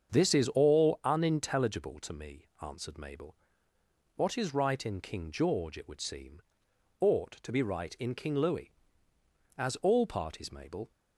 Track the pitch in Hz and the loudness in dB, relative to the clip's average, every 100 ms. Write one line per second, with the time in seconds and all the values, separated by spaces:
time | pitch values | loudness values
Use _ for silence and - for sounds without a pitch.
0 | _ 127 185 147 117 131 147 151 156 - | _ 2 4 4 4 6 6 8 6 4
1 | 127 156 165 156 - 135 120 - 69 73 | 0 2 2 2 0 0 0 -2 -8 -12
2 | - 78 76 71 _ _ 76 73 - 78 | -12 -10 -10 -14 _ _ -12 -10 -12 -10
3 | 71 73 76 _ _ _ _ _ _ _ | -12 -12 -16 _ _ _ _ _ _ _
4 | _ - 180 - 196 139 135 135 117 98 | _ -2 -2 0 -2 0 0 0 -4 -6
5 | - 101 80 - 170 117 80 73 - 73 | -6 -8 -6 0 2 2 -2 -10 -14 -10
6 | - 71 67 73 _ _ _ _ _ _ | -8 -10 -14 -20 _ _ _ _ _ _
7 | 202 120 85 - - 123 113 87 85 - | 2 2 -2 -14 -4 -2 0 -2 -6 -6
8 | 123 127 156 143 165 135 - _ _ _ | -6 -4 -4 0 0 -2 -8 _ _ _
9 | _ _ _ _ _ - 131 - 180 247 | _ _ _ _ _ -6 -4 0 2 4
10 | 233 101 80 - - 69 71 92 117 _ | 2 -2 -4 -8 -12 -12 -10 -10 -10 _
11 | _ | _